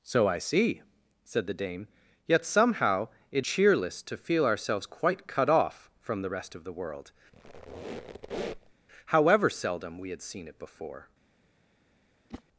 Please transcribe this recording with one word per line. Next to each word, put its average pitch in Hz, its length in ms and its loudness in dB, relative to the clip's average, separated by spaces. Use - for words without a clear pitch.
"So 110 240 4
I 90 120 2
see," 185 420 0
said 101 240 -2
the 101 60 -4
dame; 92 340 -6
"yet 165 180 4
somehow, 120 640 4
it 135 140 0
cheerless 135 640 2
to - 140 -8
feel 165 280 0
ourselves 107 420 0
quite - 400 -4
cut 131 220 0
off 139 420 2
from 101 220 -4
the 95 80 -4
rest 92 240 -8
of 82 100 -16
the 90 80 -12
world, 80 400 -10
however 160 420 4
seldom 87 500 -6
we 95 100 -10
had 87 120 -10
seen 87 260 -12
it 73 120 -18
before." 73 500 -14